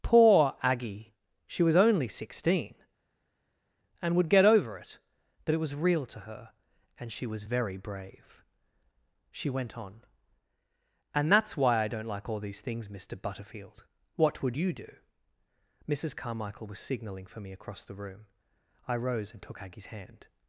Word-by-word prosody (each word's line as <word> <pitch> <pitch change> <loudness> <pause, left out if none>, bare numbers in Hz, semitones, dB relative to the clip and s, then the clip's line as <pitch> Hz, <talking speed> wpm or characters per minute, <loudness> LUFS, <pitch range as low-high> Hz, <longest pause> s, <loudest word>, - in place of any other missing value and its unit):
Poor 220 - +7
Aggie! 115 -4 -2 0.3
She 175 - 0
was 165 -1 +4
only 190 - +6
sixteen, - - -1 1.3
and 170 0 0
would 180 -2 +3
get 195 -1 +8
over 205 - +5
it; - - -17 0.5
but 155 - +1
it 160 - -2
was 150 -3 -3
real 165 -1 +1
to 110 - -12
her, 110 +2 -14 0.5
and 120 -2 -8
she 120 +3 -4
was 110 -2 -6
very 105 -3 -3
brave. 95 0 -13 0.9
She 145 - -3
went 130 -3 -5
on: 110 +1 -12 1.1
"And 150 +5 +2
that's 215 -3 +5
why 120 -5 +3
I 105 - -1
don't 110 0 -7
like 100 +2 -7
all 110 -2 -4
these 105 0 -6
things, 115 -4 -7
Mister 100 -2 -9
Butterfield. - - -11 0.3
What 155 -3 +2
would 130 +1 -2
you 175 +6 -1
do?" - - -15 0.9
Missus 150 +1 -1
Carmichael 110 -3 -8
was 105 0 -4
signalling 105 -8 -6
for 110 - -14
me 95 -2 -11
across 95 - -11
the 100 - -15
room. 100 +1 -12 0.6
I 120 - -1
rose 120 -3 -4
and 100 - -18
took 90 - -14
Aggie's 100 +2 -12
hand. 105 -4 -15
115 Hz, 160 wpm, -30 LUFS, 105-150 Hz, 1.3 s, get